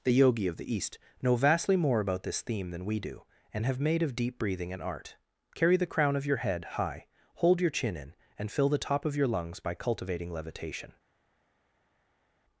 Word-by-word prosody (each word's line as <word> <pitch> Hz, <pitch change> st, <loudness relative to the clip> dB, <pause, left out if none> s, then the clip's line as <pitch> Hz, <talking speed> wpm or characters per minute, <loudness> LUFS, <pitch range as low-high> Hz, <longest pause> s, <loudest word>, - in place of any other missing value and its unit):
The 125 Hz, -, +4 dB
Yogi 125 Hz, -6 st, +6 dB
of 85 Hz, -, -4 dB
the -, -, -5 dB
East -, -, -3 dB, 0.2 s
know 125 Hz, -1 st, +4 dB
vastly 160 Hz, +9 st, +5 dB
more 140 Hz, -10 st, +3 dB
about 95 Hz, -3 st, -1 dB
this -, -, -2 dB
theme 100 Hz, -6 st, -4 dB
than 90 Hz, +1 st, -7 dB
we 110 Hz, +1 st, -1 dB
do, -, -, -9 dB, 0.3 s
and 110 Hz, +3 st, -2 dB
have 130 Hz, -1 st, 0 dB
made 160 Hz, +3 st, +2 dB
of 150 Hz, -7 st, 0 dB
deep 125 Hz, 0 st, -2 dB
breathing 95 Hz, -4 st, -2 dB
an 95 Hz, -, -8 dB
art. -, -, -7 dB, 0.4 s
Carry 170 Hz, +2 st, +5 dB
the 180 Hz, -, +1 dB
crown 150 Hz, -4 st, +2 dB
of 140 Hz, 0 st, -2 dB
your 140 Hz, -1 st, +2 dB
head 85 Hz, -3 st, -2 dB
high, -, -, -4 dB, 0.3 s
hold 180 Hz, +1 st, +5 dB
your 170 Hz, -3 st, +3 dB
chin 120 Hz, -, -1 dB
in, 75 Hz, +1 st, -12 dB, 0.2 s
and 105 Hz, 0 st, -5 dB
fill 140 Hz, +2 st, +3 dB
the 145 Hz, 0 st, +2 dB
top 140 Hz, +1 st, -1 dB
of 150 Hz, -2 st, -1 dB
your 140 Hz, -1 st, +3 dB
lungs 85 Hz, -7 st, -3 dB
by 85 Hz, -1 st, -4 dB
cultivating 90 Hz, -5 st, -3 dB
levitation. 80 Hz, -1 st, -8 dB
120 Hz, 205 wpm, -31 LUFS, 95-145 Hz, 0.4 s, Yogi